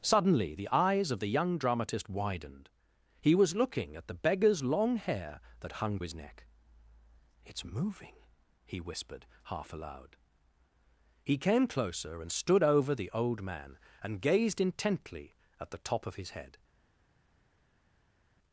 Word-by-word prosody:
Suddenly 175 - +4
the 100 +4 -8
eyes 195 -1 +4
of 120 - -2
the 105 - -3
young 170 +10 +1
dramatist 115 -4 -1
widened. 90 -9 -6 0.5
He 155 +3 +6
was 190 -2 +5
looking 230 - -1
at 85 - -14
the - - -9
beggar's 190 - +3
long 215 - +2
hair 90 - -5 0.2
that - - -11
hung 105 -2 -3
his 85 -1 -7
neck. 75 -6 -17 1.0
"It's - - -9
moving," 155 - -6 0.5
he 95 - -9
whispered 85 +1 -10 0.2
half - - -9
aloud. 70 -4 -13 1.1
He 140 0 +2
came 215 - +4
closer 85 - -4
and 85 - -12
stood 185 - +4
over 145 -1 +5
the 100 -9 -6
old 115 -1 -2
man 75 -8 -10 0.2
and 100 -2 -8
gazed 200 +1 +3
intently 185 - -2 0.2
at - - -12
the - - -12
top - - -3
of - - -8
his - - -9
head. - - -14
115 Hz, 140 wpm, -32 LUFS, -, 1.1 s, He